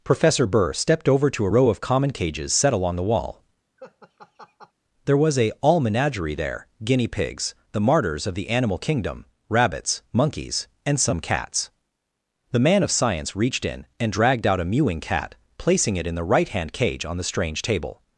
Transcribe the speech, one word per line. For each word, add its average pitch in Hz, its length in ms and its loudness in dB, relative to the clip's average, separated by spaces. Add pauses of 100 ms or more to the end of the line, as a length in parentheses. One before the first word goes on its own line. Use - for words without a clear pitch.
Professor 139 440 2
Burr 92 260 2
stepped - 340 0
over 139 220 4
to 113 160 -2
a 95 40 2
row 120 220 4
of 101 120 0
common 135 320 0
cages 76 400 -4
set 139 200 2
along 90 240 -2
the 87 60 -2
wall. 101 400 -2 (1600)
There 143 120 4
was 147 200 2
a 113 240 2
all 160 200 4
menagerie 107 540 0
there, 69 320 -6 (160)
guinea 120 240 2
pigs - 480 -4 (160)
the 107 100 -2
martyrs 107 440 2
of 92 100 -4
the 92 140 -6
animal 113 300 0
kingdom 85 460 -4 (240)
rabbits, 107 540 0 (100)
monkeys, 104 540 -2 (180)
and 143 140 0
some - 220 0
cats. - 500 -4 (800)
The 123 80 2
man 175 240 4
of 123 80 0
science 85 440 -2
reached 113 300 -2
in 67 220 -8 (120)
and 113 140 0
dragged 113 320 2
out 95 160 2
a 82 40 -2
mewing 98 360 0
cat, - 340 -4 (220)
placing 165 400 0
it 82 100 -4
in 82 80 -4
the 85 80 -4
right 131 260 2
hand 82 240 -4
cage 71 320 -2
on 82 120 -6
the 90 60 -6
strange 82 400 -4
table. 76 380 -4 (180)